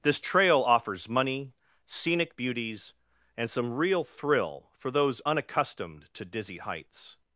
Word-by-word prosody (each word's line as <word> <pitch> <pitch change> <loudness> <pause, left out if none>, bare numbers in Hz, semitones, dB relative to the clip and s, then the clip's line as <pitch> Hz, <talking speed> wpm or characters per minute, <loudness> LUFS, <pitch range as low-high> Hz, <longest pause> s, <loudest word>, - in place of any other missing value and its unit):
This 145 -1 +4
trail 185 -6 +6
offers 115 -6 +2
money 130 +2 -1 0.3
scenic 170 -2 0
beauties 120 -5 -5 0.4
and 115 0 -3
some 120 0 -2
real 170 +5 +2
thrill 145 - -1
for 130 - -7
those 140 -3 +2
unaccustomed 85 - -2
to 110 - -10
dizzy 95 -1 -8
heights. - - -10
125 Hz, 130 wpm, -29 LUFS, 110-145 Hz, 0.4 s, trail